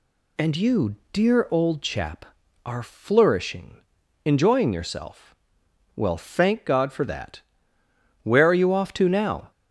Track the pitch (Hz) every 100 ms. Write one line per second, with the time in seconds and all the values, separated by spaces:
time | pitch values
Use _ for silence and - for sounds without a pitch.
0 | _ _ _ - 156 156 226 240 110 104
1 | _ - 226 240 - 165 165 156 - -
2 | 78 80 - _ _ _ - 120 117 -
3 | - 214 196 98 - 90 60 - _ _
4 | _ _ - 143 180 262 165 85 87 -
5 | 76 - - _ _ _ _ _ _ -
6 | 101 82 - - 185 220 - 131 135 -
7 | 127 76 - - _ _ _ _ _ _
8 | _ _ 107 123 160 180 185 190 190 -
9 | 185 190 214 80 - _ _